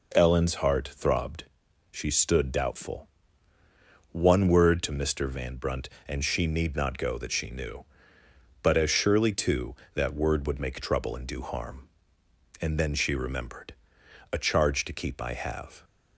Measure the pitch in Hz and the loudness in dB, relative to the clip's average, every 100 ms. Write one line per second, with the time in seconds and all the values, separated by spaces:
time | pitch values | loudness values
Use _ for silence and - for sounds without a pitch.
0 | _ 92 85 85 85 - 71 67 67 - | _ 6 6 6 4 2 2 2 -2 -2
1 | 71 64 64 - - _ _ _ _ - | 0 0 -2 -12 -18 _ _ _ _ -8
2 | 76 - - 82 67 69 65 - - - | -2 0 2 2 2 -2 -2 -6 -10 -10
3 | - _ _ _ _ _ _ _ _ _ | -12 _ _ _ _ _ _ _ _ _
4 | _ 85 87 92 95 87 85 82 - 71 | _ 4 6 6 6 6 6 4 -2 -4
5 | 71 - 69 64 62 64 65 67 - - | -4 -4 -4 -4 -8 -6 -6 -6 -10 -18
6 | - 71 69 - 82 80 82 73 69 67 | -8 -6 -4 -2 0 0 -2 -2 -4 -2
7 | 64 60 62 - - 64 60 55 - _ | -4 -4 -4 -6 -6 -10 -10 -12 -18 _
8 | _ _ _ _ _ _ 85 80 78 - | _ _ _ _ _ _ 2 4 2 2
9 | 104 104 113 98 - 67 58 64 - - | 4 4 4 0 0 -2 -4 -12 -8 -4
10 | 67 71 78 76 71 71 69 - - 65 | -4 0 2 2 0 -4 -6 -8 -2 -2
11 | 58 60 64 64 - 62 58 64 - _ | -2 -8 -8 -8 -6 -8 -8 -12 -20 _
12 | _ _ _ _ _ - 80 78 78 71 | _ _ _ _ _ -6 -2 0 0 0
13 | - 69 64 65 60 - - - _ _ | -2 -2 -4 -6 -8 -14 -16 -20 _ _
14 | - - - - - 82 76 69 - - | -20 -20 -8 -4 0 2 2 0 -6 -6
15 | 69 64 60 60 - 53 - - _ _ | -8 -6 -8 -6 -8 -8 -14 -20 _ _
16 | _ | _